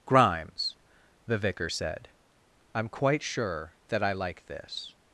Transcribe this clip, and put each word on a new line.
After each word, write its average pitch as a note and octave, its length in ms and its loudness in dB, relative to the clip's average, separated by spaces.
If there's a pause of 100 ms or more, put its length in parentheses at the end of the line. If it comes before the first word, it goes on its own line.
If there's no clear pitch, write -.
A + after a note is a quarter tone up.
"Grimes," G2 680 4 (520)
the A#2 100 0
Vicar F#2 320 -2
said, - 420 -6 (640)
"I'm A2+ 140 -2
quite C#3+ 340 0
sure E2 520 -4 (140)
that G#2+ 140 0
I G2+ 100 2
like F#2+ 340 -6
this." - 480 -12 (200)